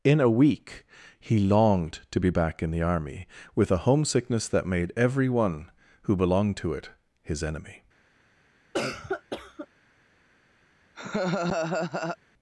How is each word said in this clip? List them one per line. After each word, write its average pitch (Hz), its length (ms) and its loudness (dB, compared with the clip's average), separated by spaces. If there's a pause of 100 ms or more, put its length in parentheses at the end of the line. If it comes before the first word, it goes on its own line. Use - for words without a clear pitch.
In 147 160 4
a 127 100 6
week 123 540 2 (360)
he - 180 0
longed 101 600 4 (100)
to - 100 -2
be 92 120 2
back 82 340 0
in 80 80 -2
the 82 100 -2
army 82 460 -4 (260)
with 107 160 2
a 90 100 2
homesickness 123 680 0
that - 180 0
made 90 300 -2
every 127 320 0
one 101 440 -2 (320)
who 104 120 2
belonged 92 420 2
to 85 140 -4
it - 200 -10 (300)
his 80 220 -6
enemy. - 400 -10 (4000)